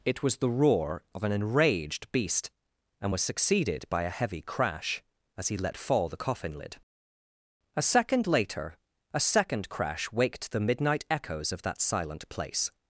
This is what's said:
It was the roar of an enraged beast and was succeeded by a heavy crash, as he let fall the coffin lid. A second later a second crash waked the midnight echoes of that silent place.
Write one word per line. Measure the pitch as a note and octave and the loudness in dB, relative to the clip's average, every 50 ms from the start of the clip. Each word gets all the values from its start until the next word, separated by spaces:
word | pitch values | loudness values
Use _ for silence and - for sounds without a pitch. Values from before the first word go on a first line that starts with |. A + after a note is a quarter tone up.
| _ | _
It | C3 B2+ - - | 0 0 2 0
was | C3+ - | 0 0
the | - C3 B2 | 2 2 2
roar | A#2 B2+ D3 D3+ A#2 F2 D#2 D2 D#2+ - _ _ _ | 4 6 6 6 6 4 2 -2 -4 -6 _ _ _
of | F#2 G#2 | -2 0
an | G#2 | 0
enraged | G#2 G2+ G#2 G#2+ A#2+ C#3+ D#3+ D#3 G#2+ E2+ D2+ D2 - - - - | 2 2 0 2 4 4 6 6 4 2 -2 -4 -6 -8 -8 -2
beast | - C3 G#2 E2+ - - - - _ _ _ _ _ _ _ _ _ _ | 0 0 0 2 -2 -2 -4 -6 _ _ _ _ _ _ _ _ _ _
and | G2+ G2 | -2 0
was | F#2+ F2+ | 0 0
succeeded | - - - - - - G3 G#3 D3+ G#2 D#2+ B1 - _ | 0 -2 -2 -2 2 2 4 4 4 2 0 -2 -4 _
by | F#2 E2+ | -2 0
a | E2+ F2 | 0 -2
heavy | - - B2 G#2 F#2+ D#2 | -2 -2 -2 -2 -2 -8
crash, | - - - - C3 G#2 D2+ - - - - - _ _ _ _ _ _ _ | -8 -8 -2 0 0 0 0 -4 -6 -6 -6 -6 _ _ _ _ _ _ _
as | - - - | -6 -4 -2
he | A2 | -2
let | F2+ F#2+ F2+ - | 0 -2 -2 -4
fall | - - - C#3 A2 F2 D#2+ | -6 -2 0 2 2 2 0
the | - | -4
coffin | - - C3 B2+ - - E2 D2+ | -4 -4 -4 -4 -2 -6 -8 -8
lid. | D2 - - - - _ _ _ _ _ _ _ _ _ _ _ _ _ _ _ _ _ _ _ | -8 -10 -12 -14 -16 _ _ _ _ _ _ _ _ _ _ _ _ _ _ _ _ _ _ _
A | D#3+ | -2
second | - - - B3 A#3 - C4+ B3 A3+ | -2 4 4 2 4 4 0 0 4
later | F3+ D#3+ B2+ G#2 - - - D2+ D#2+ - _ _ _ _ _ _ _ - | 4 4 4 2 0 -4 -8 -8 -8 -10 _ _ _ _ _ _ _ -2
a | C#3+ | 0
second | - - - A3 F#3+ - C#3 G#2+ F#2+ - | 0 4 4 2 2 2 -2 -4 -4 -6
crash | - - F2+ D2+ D#2 - - - | -4 -2 -2 -2 -2 -6 -8 -4
waked | - A2+ B2+ B2 - - - - | 2 2 2 2 0 -6 -10 -4
the | - A2 | -2 0
midnight | G#2 G#2+ B2+ - D3 D3 D3+ D3+ - _ | 2 2 2 2 2 0 0 0 -2 _
echoes | D#3+ C#3+ - - E2 D#2 D#2 - F#2+ | -4 -4 -2 -6 -6 -4 -4 -4 -4
of | F2 | -2
that | - F#2+ - - | -4 -6 -2 -2
silent | - - A2+ F#2+ E2+ D2+ D2+ D#2+ - | -2 -2 0 -2 -2 -4 -6 -10 -10
place. | _ - - D#2+ C#2+ - - - - _ _ _ | _ -8 -8 -8 -4 -4 -4 -4 -4 _ _ _